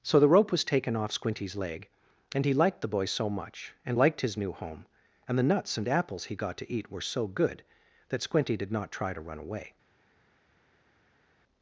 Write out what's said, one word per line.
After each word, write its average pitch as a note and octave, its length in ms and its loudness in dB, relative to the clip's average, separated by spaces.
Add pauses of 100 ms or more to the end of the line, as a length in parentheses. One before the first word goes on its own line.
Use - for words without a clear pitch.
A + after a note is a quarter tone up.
So - 160 6
the C#3+ 80 10
rope F#3+ 240 8
was - 120 0
taken C3 320 0
off G#2+ 160 -2
Squinty's G2 440 -4
leg. F2 320 -6 (460)
And C#3+ 120 0
he C#3 80 2
liked E3 280 4
the - 60 -4
boy G2+ 180 0
so G#2+ 240 -2
much, F2 440 -8 (120)
and A#2+ 140 0
liked C#3+ 240 4
his A2 160 -2
new G2 160 -4
home, E2 320 -10 (420)
and B2+ 120 0
the B2+ 40 4
nuts D#3+ 360 0
and G#2+ 100 -2
apples B2+ 360 -2
he - 100 -6
got F#2+ 240 -4
to - 120 -12
eat A#2 200 -4
were F#2+ 100 -8
so A#2 260 -2
good, G2+ 360 -2 (480)
that B2+ 100 -2
Squinty C3 360 0
did G2 140 -6
not G#2 220 -4
try F#2+ 220 -4
to E2 60 -8
run D#2+ 180 -10
away. F2 340 -10 (1900)